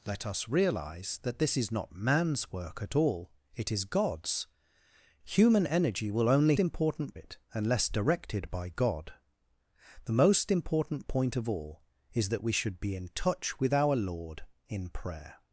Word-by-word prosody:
Let 105 +2 -6
us 100 +1 -3
realize 105 - 0
that 125 -1 -4
this 155 -3 +2
is 120 -6 -1
not 110 -3 -4
man's 140 - +1
work 90 -3 -9
at 105 - -7
all, 145 - +1 0.2
it 115 - -4
is 100 -3 0
God's. 85 -3 -1 0.8
Human 210 -3 +5
energy 145 - +1
will 115 +2 +1
only 145 +4 +6
important 155 -4 -1
it - - -15 0.2
unless 110 0 +2
directed 105 - -1
by 90 +1 -6
God. 85 -4 -2 0.9
The 115 - -3
most 185 - +6
important 155 -5 -1
point 130 0 -1
of 120 -2 -3
all 80 -7 -6 0.3
is 110 -5 0
that 115 - -2
we 115 - 0
should 105 -4 -1
be 100 0 -4
in 90 -1 -9
touch 180 - -2
with 130 0 +1
Our 145 0 +4
Lord 85 -8 -5 0.2
in 95 -4 -7
prayer." 80 -4 -11
115 Hz, 160 wpm, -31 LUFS, 95-145 Hz, 0.9 s, only